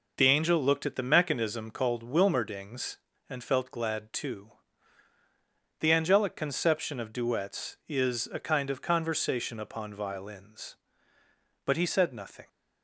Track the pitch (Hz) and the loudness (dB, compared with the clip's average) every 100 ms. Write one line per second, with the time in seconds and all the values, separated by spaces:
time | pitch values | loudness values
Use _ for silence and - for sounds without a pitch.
0 | _ - 131 147 160 170 135 139 143 135 | _ 4 6 6 4 4 4 2 0 -2
1 | 123 160 175 131 110 113 110 - 127 117 | 4 4 4 0 0 -2 -8 -2 0 0
2 | 117 147 196 139 101 101 98 123 - - | 0 4 4 2 -2 -6 -8 -10 -10 -12
3 | _ _ _ 127 - 131 127 120 113 110 | _ _ _ -12 0 0 0 -4 -2 -2
4 | 107 - 143 104 107 _ _ _ _ _ | -6 -8 -6 -8 -10 _ _ _ _ _
5 | _ _ _ _ _ _ _ _ 156 165 | _ _ _ _ _ _ _ _ 2 2
6 | 165 196 202 - 147 131 170 156 - 131 | 6 4 4 -4 -6 0 2 2 -2 -6
7 | 110 117 120 113 101 - - - - 139 | -6 -2 0 0 -4 -8 -12 -14 -6 0
8 | 131 120 - 175 - 151 139 135 - 170 | 0 0 -6 -8 -2 -2 0 -6 0 0
9 | 160 156 - 127 - 113 107 117 107 101 | 0 -2 -2 -2 -4 -6 -8 -8 -8 -6
10 | 101 98 101 98 101 107 - - _ _ | -4 -4 -8 -12 -16 -16 -16 -16 _ _
11 | _ _ _ _ _ _ - 139 175 - | _ _ _ _ _ _ -2 0 2 2
12 | 170 120 98 - - _ _ _ | 0 -2 -12 -14 -20 _ _ _